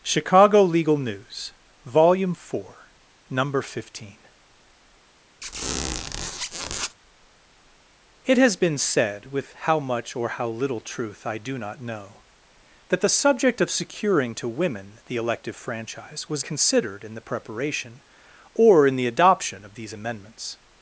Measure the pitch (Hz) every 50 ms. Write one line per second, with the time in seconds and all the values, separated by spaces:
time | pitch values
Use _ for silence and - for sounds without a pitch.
0 | _ - - 160 - - 185 185 202 202 202 208 196 175 165 170 160 151 151 143
1 | 135 117 101 98 110 - - - - - - _ _ _ _ _ _ 131 117 156
2 | 160 170 185 190 190 180 170 - - - - 107 95 - - - - _ _ _
3 | _ _ _ _ _ _ 131 131 131 143 135 135 120 - - 120 107 - - -
4 | 120 101 - _ _ - _ _ _ _ _ _ _ _ _ _ _ _ _ _
5 | _ _ _ _ _ _ _ _ - - - - - 67 67 67 - - 58 -
6 | - - - - - - - - - - - 185 165 139 - - - - - _
7 | _ _ _ _ _ _ _ _ _ _ _ _ _ _ _ _ _ _ _ _
8 | _ _ _ _ _ - 262 233 262 247 180 - 185 170 151 135 - - - 147
9 | 120 104 101 101 - 135 139 139 127 - - - - - 160 156 139 131 123 117
10 | - - - 127 120 110 - - 123 117 113 113 135 135 127 107 - - - -
11 | 117 107 98 - - 120 110 110 104 131 135 127 107 104 117 147 123 117 113 107
12 | 101 95 - - _ _ _ _ _ _ _ _ _ _ _ _ _ _ 185 180
13 | - 196 - - - 285 277 - - 254 240 - 175 - - - 175 - - -
14 | - 208 190 151 127 117 113 - - 120 110 135 180 175 120 98 98 101 104 113
15 | _ - 131 117 113 117 113 - - 120 104 - - - 117 113 113 - - -
16 | 104 - 156 - - - 156 143 - - 156 139 - - 269 254 131 104 98 101
17 | - 107 110 113 - - 131 110 - - 110 110 139 151 131 - - 120 117 135
18 | _ _ _ _ - - - - - - _ - 226 226 190 156 143 139 131 127
19 | 127 120 117 131 170 185 185 180 - - - 98 101 101 101 - 113 98 107 104
20 | 104 117 117 104 95 107 117 - - - - _ _ _ _ _